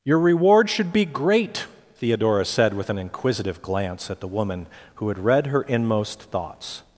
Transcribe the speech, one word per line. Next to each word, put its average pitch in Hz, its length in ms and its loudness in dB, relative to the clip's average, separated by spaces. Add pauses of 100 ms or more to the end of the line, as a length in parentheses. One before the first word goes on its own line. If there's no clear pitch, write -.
"Your 151 160 4
reward 180 500 6
should 190 220 -2
be 208 140 2
great," 160 600 -2 (320)
Theodora 110 480 2
said 110 280 2
with 98 160 -4
an 101 80 -2
inquisitive 104 640 -4
glance 95 480 -4
at 95 120 -8
the 95 60 -10
woman 92 400 -4 (280)
who 107 140 -4
had 98 100 -4
read 131 280 2
her 139 160 0
inmost 113 580 -2
thoughts. - 640 -10 (140)